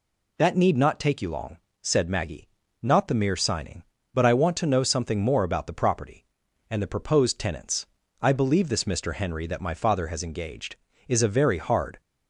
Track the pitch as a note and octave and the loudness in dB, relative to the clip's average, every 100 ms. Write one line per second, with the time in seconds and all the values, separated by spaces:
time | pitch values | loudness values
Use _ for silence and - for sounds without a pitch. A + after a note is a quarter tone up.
0 | _ _ _ - E3 F#3 F#3 B2+ C#3+ - | _ _ _ 0 2 4 4 4 2 2
1 | D3 C#3+ F2+ C#2+ - - _ _ - A2 | -2 -2 -4 -6 -8 -16 _ _ 0 0
2 | E2+ F#2 E2 D2 - _ _ _ A#2 E3 | 0 -2 -4 -10 -18 _ _ _ 2 2
3 | - A#2 G2+ F#2 - E2+ C2+ E2+ - _ | 2 0 0 0 -2 -4 -8 -16 -20 _
4 | _ B2+ A#2+ B2 E3 E3+ E3 C3 B2+ C3 | _ 2 4 4 2 0 2 2 2 -2
5 | A#2+ G#2 G#2+ C3+ F#2 E2+ - E2 A2 F2+ | 0 0 2 2 0 -2 -6 -2 0 0
6 | C#2+ - _ _ _ _ _ A2 F#2+ G#2 | -8 -16 _ _ _ _ _ -4 -4 -6
7 | - D#3 B2+ - G#2+ C#2 - - - _ | 2 2 2 0 -6 -6 -6 -8 -8 _
8 | _ _ B2 C3+ C3 D#3+ E3+ G#2+ - E2+ | _ _ 0 2 2 2 2 -2 -2 -4
9 | F2 D#2+ F#2+ D#2+ E2 E2+ F2 D#2 A2+ F#2+ | -4 -4 -4 -4 -6 -6 -6 -2 0 0
10 | D#2 D#2+ E2+ D#2+ D#2+ A1 - - _ _ | -2 -6 -6 -8 -8 -10 -14 -16 _ _
11 | - A#2+ A2+ A2 D3 G2 - A2 C2+ - | -2 2 2 4 2 0 0 -2 -2 -10
12 | _ _ | _ _